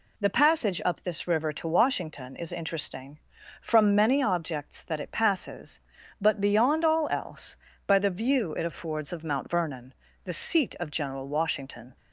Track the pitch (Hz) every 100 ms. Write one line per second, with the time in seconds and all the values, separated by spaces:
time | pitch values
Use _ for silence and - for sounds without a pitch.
0 | _ _ 202 - 302 320 208 180 180 170
1 | - - - 165 156 - 165 165 262 -
2 | 156 - 131 135 165 170 165 160 - 135
3 | 135 151 _ - - - - 226 208 202
4 | 220 277 247 180 165 151 - - - 151
5 | 131 - 220 190 - 120 - - _ -
6 | - - 202 208 202 202 254 320 320 320
7 | 311 139 - - - - - _ - 196
8 | 196 180 233 277 175 - 165 - 165 151
9 | 147 165 160 139 - 175 160 131 123 -
10 | _ _ - 165 - 330 247 - 156 -
11 | 139 135 139 147 160 - 135 120 120 -
12 | _